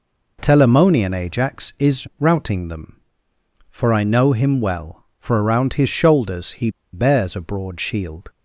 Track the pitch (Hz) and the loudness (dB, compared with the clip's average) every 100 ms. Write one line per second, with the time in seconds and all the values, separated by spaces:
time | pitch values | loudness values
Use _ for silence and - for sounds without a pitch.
0 | _ _ _ - - 147 127 127 190 151 | _ _ _ -4 2 4 6 6 4 2
1 | 92 92 90 120 131 - - _ 143 131 | 0 -4 -6 -4 -6 -6 -12 _ 0 0
2 | - _ 151 165 - 95 87 80 - _ | -8 _ 0 0 -2 -6 -6 -10 -14 _
3 | _ _ _ _ _ _ _ - 120 107 | _ _ _ _ _ _ _ -2 0 2
4 | 104 117 139 117 139 135 104 87 80 - | 2 2 2 2 0 0 -2 -4 -10 -18
5 | _ _ - 113 104 117 131 - 135 - | _ _ -2 0 2 0 0 0 -2 2
6 | 165 151 98 90 - - 113 - _ 90 | 4 4 0 -6 -8 -6 -6 -6 _ -2
7 | 127 139 92 98 85 101 95 87 - 107 | 0 2 0 -6 -8 -8 -8 -8 -6 -6
8 | 87 80 - _ | -6 -12 -18 _